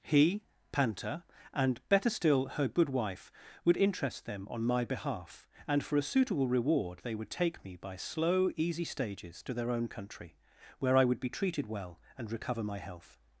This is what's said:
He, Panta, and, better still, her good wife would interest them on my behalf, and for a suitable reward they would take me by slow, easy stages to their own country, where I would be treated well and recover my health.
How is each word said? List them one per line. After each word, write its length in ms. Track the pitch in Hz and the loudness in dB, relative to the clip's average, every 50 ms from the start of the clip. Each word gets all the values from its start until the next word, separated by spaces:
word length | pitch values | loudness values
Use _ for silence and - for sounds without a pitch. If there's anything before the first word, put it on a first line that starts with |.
| _ | _
He, 400 | - 147 143 147 170 196 208 _ _ _ _ _ _ | 4 6 6 6 6 4 -2 _ _ _ _ _ _
Panta, 520 | - - 135 117 104 - - 107 131 175 - _ - - - - - | 0 0 0 0 0 -4 -6 -6 -6 -6 -10 _ -20 -20 -20 -8 -2
and, 280 | 170 131 131 123 - _ _ | 0 2 2 0 -2 _ _
better 200 | 202 190 - - | 2 4 4 0
still, 380 | - - - 156 143 131 135 | -4 2 4 4 4 4 2
her 200 | 131 - - 143 | -2 -2 -2 -2
good 220 | 120 - 175 165 147 | 0 2 2 2 2
wife 420 | 131 131 110 101 92 - - - _ - - - - - _ | 2 0 0 -2 -4 -6 -12 -20 _ -20 -20 -20 -20 0 _
would 140 | 170 175 | 2 4
interest 480 | - 196 202 190 - - 127 - - _ | 6 4 2 2 0 -4 -4 -4 -6 _
them 220 | - 104 98 95 - | -6 -6 -6 -6 -6
on 140 | - 113 113 | -4 -2 0
my 220 | 120 123 123 120 | 2 2 2 0
behalf, 640 | - 127 - - 147 117 92 87 - - - - _ _ - - | -2 -4 -4 -2 -4 -4 -4 -8 -12 -18 -20 -20 _ _ -14 -4
and 160 | - 147 143 - | 0 0 0 0
for 140 | - 147 | 2 0
a 40 | 143 | 0
suitable 460 | 139 - - 262 262 - 190 143 135 | 0 2 2 2 2 2 2 0 2
reward 520 | 123 123 123 117 139 165 139 98 87 90 - - | 4 2 2 4 4 2 2 0 -2 -6 -8 -6
they 120 | 120 113 | -6 -4
would 140 | 107 110 - | -4 -6 -8
take 340 | - - 180 170 170 - - | -2 0 0 0 -2 -6 -14
me 120 | 95 90 | -14 -12
by 200 | 87 - 95 92 | -10 -10 -10 -10
slow, 560 | 90 - - - 160 160 170 185 185 185 185 - | -8 -10 -8 -2 0 0 2 2 2 2 0 0
easy 300 | - 160 175 156 160 170 | 0 -2 -2 -2 -4 -6
stages 580 | - - - 127 104 98 - - 85 82 - - | -6 -4 -4 -4 -4 -4 -8 -10 -14 -14 -10 -8
to 100 | - 120 | -6 -4
their 180 | 120 117 120 | -2 -2 0
own 160 | 120 120 120 | 0 -2 -2
country, 480 | 113 - - 101 - - - 87 82 - _ _ _ _ _ - - - _ | -4 -6 -10 -10 -10 -12 -14 -14 -16 -16 _ _ _ _ _ -20 -20 -8 _
where 180 | 139 131 131 | 2 4 6
I 80 | 131 131 | 6 6
would 140 | 123 123 - | 6 4 0
be 100 | - 123 | 0 -6
treated 380 | - - 202 190 175 - 120 | -2 0 -2 0 0 -2 -4
well 320 | 104 110 101 95 90 85 _ _ - - | -2 -4 -6 -6 -8 -12 _ _ -18 -10
and 140 | - 120 101 | -10 -6 -6
recover 320 | 113 110 - - 120 113 107 | -6 -4 -4 -4 -2 -2 -2
my 160 | 104 101 101 | -4 -4 -6
health. 380 | 95 95 90 85 - - - _ _ _ _ _ | -6 -8 -10 -10 -12 -20 -20 _ _ _ _ _